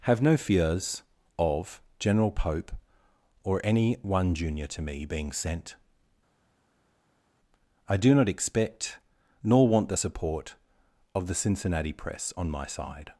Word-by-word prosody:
Have 120 Hz, -2 st, +4 dB
no 155 Hz, +4 st, +6 dB
fears 90 Hz, -, +1 dB, 0.3 s
of -, -, -1 dB, 0.2 s
General 105 Hz, 0 st, +3 dB
Pope -, -, -4 dB, 0.7 s
or 95 Hz, 0 st, 0 dB
any 115 Hz, +2 st, +3 dB
one 95 Hz, -3 st, +1 dB
junior 75 Hz, -2 st, -4 dB
to 75 Hz, +3 st, -8 dB
me 75 Hz, -1 st, -7 dB
being 75 Hz, -2 st, -6 dB
sent. 80 Hz, +3 st, -5 dB, 2.1 s
I 100 Hz, -, +3 dB
do 130 Hz, +7 st, +7 dB
not 140 Hz, -3 st, +6 dB
expect 110 Hz, 0 st, -2 dB, 0.4 s
nor 125 Hz, +4 st, +7 dB
want 110 Hz, -2 st, +4 dB
the -, -, -2 dB
support 80 Hz, 0 st, -3 dB, 0.6 s
of 95 Hz, -2 st, -2 dB
the 95 Hz, -, -3 dB
Cincinnati 90 Hz, -7 st, -1 dB
press -, -, -7 dB
on 90 Hz, -3 st, -4 dB
my 75 Hz, -2 st, -6 dB
side. -, -, -10 dB
95 Hz, 130 wpm, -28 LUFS, 80-110 Hz, 2.1 s, do